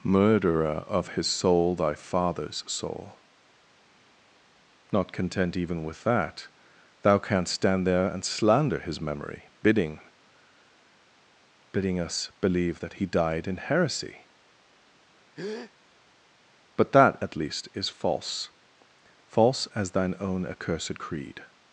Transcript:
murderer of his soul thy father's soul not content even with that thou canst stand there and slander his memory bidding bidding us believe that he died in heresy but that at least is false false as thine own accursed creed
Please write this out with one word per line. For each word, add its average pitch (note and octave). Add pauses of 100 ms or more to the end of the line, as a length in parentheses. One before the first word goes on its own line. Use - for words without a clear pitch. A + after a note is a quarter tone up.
murderer F#2+
of F2+
his -
soul F2
thy D#2+
father's E2+
soul - (1700)
not F#2+
content F2+
even E2+
with D#2+
that G2 (560)
thou G2+
canst F#2
stand F#2+
there F#2
and F2+
slander A2
his D2
memory D2+ (120)
bidding F#2 (1700)
bidding F#2
us - (100)
believe F2
that E2+
he G2+
died E2+
in F#2+
heresy - (2500)
but -
that C3
at -
least -
is G2
false - (720)
false A#2+ (100)
as G2
thine F#2
own F#2
accursed -
creed - (280)